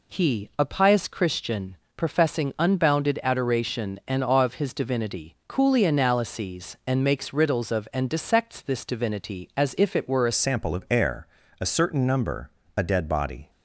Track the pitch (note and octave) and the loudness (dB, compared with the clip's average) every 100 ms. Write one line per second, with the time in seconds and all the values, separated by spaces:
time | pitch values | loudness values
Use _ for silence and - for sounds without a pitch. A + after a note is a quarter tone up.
0 | _ - D#3+ A2 - - D3 - G3 G#3 | _ -2 0 0 -4 -4 -4 4 4 4
1 | - - E3+ - - G#2+ F#2+ F#2 _ - | 2 -2 -2 -2 -4 -4 -4 -12 _ -4
2 | E3 - D#3+ - C#3 - F3 F#3+ D#3+ D3 | -2 2 2 2 -4 0 0 4 4 2
3 | C#3+ C3+ B2+ B2+ A#2+ A#2 A#2 - G2+ G2 | 0 0 0 0 2 0 0 -4 -6 -6
4 | - C3 B2 C3+ B2+ - C#3 - B2 A#2+ | -4 -2 2 4 2 0 -6 -4 -2 -2
5 | G#2+ F#2 D#2 _ - - C4+ C4 F#3 C#3+ | -2 -6 -10 _ -6 2 4 4 4 4
6 | B2+ B2 A2+ - F#2+ F2+ - - - C3 | 2 2 -2 -4 -6 -6 -12 -10 -2 2
7 | C#3 C#3+ - C#3 D#3 B2 A#2 A2+ G#2+ B2+ | 2 0 -2 0 2 0 0 -4 -2 -4
8 | C3 D#3 - A3+ A3+ - - C3 - A#2 | -2 -4 2 0 0 -14 -6 -6 -4 -4
9 | A2+ G#2 - F#2 F2+ - C#3 - G3 E3 | -2 -2 -6 -10 -6 -2 -2 2 0 0
10 | - C3 A#2+ A2+ C3+ C3 F2+ F2 - A#2+ | 0 0 2 0 -2 -2 -2 -4 0 2
11 | D2+ A#1 - _ _ _ - - E3+ D3 | 2 -2 -14 _ _ _ -4 0 0 2
12 | B2+ C3 A2 A#1 B1+ _ _ - F2+ F#2+ | 0 0 -2 -4 -8 _ _ -4 0 0
13 | D#2+ D2+ C#2 B1+ C#2+ _ | 0 -2 -2 -6 -16 _